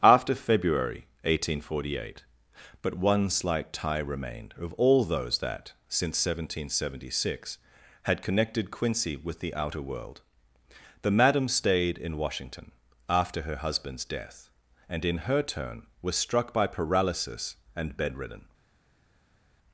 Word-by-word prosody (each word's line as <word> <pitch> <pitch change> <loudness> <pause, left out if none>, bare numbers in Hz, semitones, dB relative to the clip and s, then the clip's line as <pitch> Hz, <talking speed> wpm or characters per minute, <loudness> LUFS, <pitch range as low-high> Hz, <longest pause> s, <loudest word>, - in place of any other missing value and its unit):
After 130 +2 +10
February, 110 -10 +1 0.2
eighteen 80 -1 +2
forty 75 -2 -4
eight, 70 - -6 0.6
but - - -2
one 100 +1 +4
slight 85 -4 0
tie 75 -1 -2
remained 70 -4 -7
of 85 0 -7
all 130 +3 +6
those - - +1
that, - - -6 0.2
since 80 -3 +1
seventeen 80 -4 -1
seventy 65 0 0
six, - - -4 0.5
had - - +1
connected 110 0 +1
Quincy 115 - 0
with - - -8
the - - -4
outer 75 +1 -3
world. 70 - -9 0.8
The 105 - +2
Madam 130 +5 +6
stayed 90 -7 +3
in 80 -3 -6
Washington, 75 -1 -6 0.4
after 90 -1 +2
her 75 0 -5
husband's 65 -1 -3
death, - - -9 0.4
and 80 -1 -5
in 85 0 -1
her 140 +3 +3
turn 75 - -7 0.2
was - - -1
struck 120 0 +2
by 105 -3 +4
paralysis 90 0 0 0.2
and 80 -4 -5
bedridden. 70 -2 -5
85 Hz, 135 wpm, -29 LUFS, 75-105 Hz, 0.8 s, After